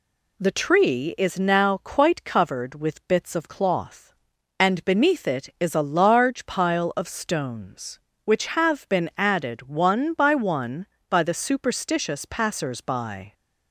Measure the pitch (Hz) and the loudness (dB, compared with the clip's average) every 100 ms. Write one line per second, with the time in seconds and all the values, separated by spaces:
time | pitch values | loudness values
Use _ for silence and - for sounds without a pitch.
0 | _ _ _ _ 190 - - 370 285 123 | _ _ _ _ -2 -2 2 4 4 2
1 | 147 - 185 185 190 196 196 196 - - | -4 -2 -2 0 2 4 4 0 -2 2
2 | 302 349 - 208 170 131 127 147 156 - | 4 2 0 0 2 -2 -8 -4 -4 -6
3 | _ 180 - 175 - - 190 147 117 - | _ 0 0 -8 -8 -2 0 0 -4 -16
4 | _ _ _ _ _ _ 190 180 - 190 | _ _ _ _ _ _ -2 0 0 2
5 | 320 339 - 131 - _ 175 160 143 156 | 2 0 -4 -6 -8 _ -2 -2 -2 2
6 | 196 233 247 - - - 175 170 175 - | 4 6 2 -2 -8 -2 0 0 -2 -6
7 | 170 - - 165 135 117 95 - - - | -8 -12 -4 -4 -4 -8 -14 -16 -16 -16
8 | _ _ - 214 - - 330 285 - 190 | _ _ 0 0 0 0 2 0 0 0
9 | 170 - 202 190 131 117 127 151 180 214 | 0 0 0 0 -4 -10 -8 2 2 2
10 | 302 320 285 294 208 147 120 143 196 _ | -2 2 2 4 2 0 -2 -6 -10 _
11 | _ 180 165 165 - 277 254 - - 320 | _ 2 2 -2 -4 -2 -2 -4 -4 -4
12 | - 143 - - 220 - 143 120 - 127 | -4 -8 -8 -4 -4 -2 -6 -6 -4 -4
13 | 113 98 107 _ _ _ _ | -4 -10 -14 _ _ _ _